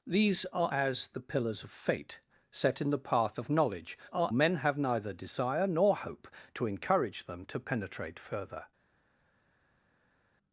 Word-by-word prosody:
These 195 -1 +3
are 180 -3 0
as 135 -2 0
the 130 - -9
pillars 120 -4 -2
of - - -15
fate - - -3 0.3
set 135 +1 +1
in 145 -1 +1
the 145 - +2
path 115 -5 +1
of 120 +3 -6
knowledge; 125 - +1
are 170 -2 0
men 155 +9 +5
have 145 -1 +2
neither 120 -7 0
desire 125 - -1
nor 195 +2 +5
hope - - -10 0.3
to 120 - -1
encourage 100 -3 +1
them 90 +1 -10
to - - -5
penetrate - - -5
further. - - -8
140 Hz, 150 wpm, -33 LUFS, 115-170 Hz, 0.3 s, men